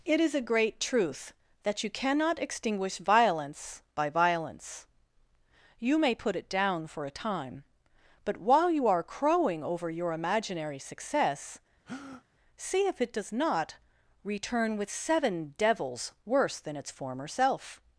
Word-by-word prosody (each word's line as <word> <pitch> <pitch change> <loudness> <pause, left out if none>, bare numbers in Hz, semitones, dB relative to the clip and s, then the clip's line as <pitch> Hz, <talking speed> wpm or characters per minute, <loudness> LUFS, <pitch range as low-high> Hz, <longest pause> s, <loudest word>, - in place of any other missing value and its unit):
It 310 -2 +3
is 325 -2 +3
a 290 - +1
great 225 -3 +2
truth, 255 -3 0 0.3
that 205 +1 -1
you 215 - -4
cannot 295 +8 +1
extinguish 210 -8 -3
violence 175 -7 +3
by 150 0 0
violence. 165 -2 0 0.9
You 270 +7 +2
may 275 -7 +4
put 215 -3 -2
it - - -7
down 190 -4 +1
for 150 -1 -8
a 140 - -8
time; 145 - -6 0.6
but 205 - -2
while 285 - +6
you 290 -8 +2
are 180 -4 +4
crowing 290 - +1
over 170 -1 -4
your 170 +1 -3
imaginary 165 -4 -2
success, 285 - -2 1.0
see 390 +1 +1
if 360 -7 -2
it 240 -1 -1
does 215 -1 -5
not 310 +8 0 0.5
return 220 +2 -1
with 205 -1 -4
seven 220 - 0
devils 215 - 0
worse 265 +4 +2
than 150 -1 -9
its 140 - -9
former 135 0 -9
self! 260 - 0
210 Hz, 145 wpm, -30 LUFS, 165-265 Hz, 1.0 s, while